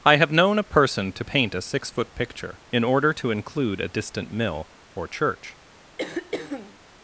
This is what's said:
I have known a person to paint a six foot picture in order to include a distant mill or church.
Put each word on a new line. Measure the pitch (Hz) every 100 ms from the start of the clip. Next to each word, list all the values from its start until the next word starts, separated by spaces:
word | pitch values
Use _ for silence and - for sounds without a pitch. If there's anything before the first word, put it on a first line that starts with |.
I | 147
have | 147 156
known | 156 190 214
a |
person | 202 156 135 - 95
to | -
paint | - 143 110
a | 92
six | - 139 -
foot | - 117
picture | - 123 - 85 92 -
in | 123
order | 117 135 151
to | 156 123
include | 104 - 151 123 95
a | 90
distant | 110 - - -
mill | 104 110 78 78 - -
or | - 82
church. | - 147 95 - - - - - - - 349 - - - 269 202 - - -